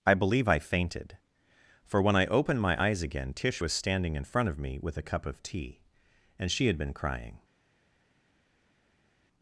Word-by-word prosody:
I 100 - +8
believe 110 +7 +2
I - - +7
fainted, 85 +3 -3 0.7
for 100 - +2
when 105 +1 +5
I 95 0 +6
opened 145 - +2
my 90 -5 +2
eyes 100 -3 +2
again 70 -3 -6
Tish 125 - -1
was 80 -2 -1
standing 90 -5 0
in 70 - -6
front 125 -4 +1
of 75 -3 -8
me 70 -1 -7
with - - -6
a - - -4
cup - - -5
of - - -8
tea, - - -9 0.6
and 90 -2 -2
she 110 +9 +2
had 105 -9 +3
been 75 -2 -5
crying. 65 -5 -6
90 Hz, 180 wpm, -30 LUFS, 75-105 Hz, 0.7 s, I